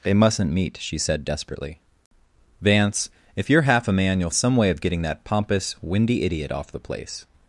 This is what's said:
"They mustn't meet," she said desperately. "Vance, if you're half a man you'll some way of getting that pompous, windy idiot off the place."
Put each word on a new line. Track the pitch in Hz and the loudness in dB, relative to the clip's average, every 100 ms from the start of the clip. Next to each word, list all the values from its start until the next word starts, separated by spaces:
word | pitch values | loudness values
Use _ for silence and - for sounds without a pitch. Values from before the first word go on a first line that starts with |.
"They | 98 | 2
mustn't | 101 110 - 87 | 4 4 2 -2
meet," | 87 90 - | 0 -2 -6
she | - 78 | -10 -6
said | - 78 | -4 -4
desperately. | 69 76 - - 73 80 _ _ _ _ _ _ _ _ | -4 -8 -8 -12 -12 -14 _ _ _ _ _ _ _ _
"Vance, | 101 104 104 - - _ _ | 2 4 2 -2 -8 _ _
if | - 101 | -8 2
you're | 151 | 4
half | 139 120 113 | 6 2 2
a | |
man | 95 95 92 | 2 2 0
you'll | 85 | 0
some | - 123 127 | 0 2 4
way | 101 | 2
of | 80 | 2
getting | 92 85 | -2 -2
that | 80 78 | -4 -6
pompous, | - 104 104 98 - - | -4 -4 0 -2 -4 -10
windy | 80 98 113 123 | -4 0 2 0
idiot | 87 82 73 | 0 -4 -4
off | 69 - | -8 -8
the | 65 | -14
place." | - 52 - - - _ | -10 -10 -10 -16 -18 _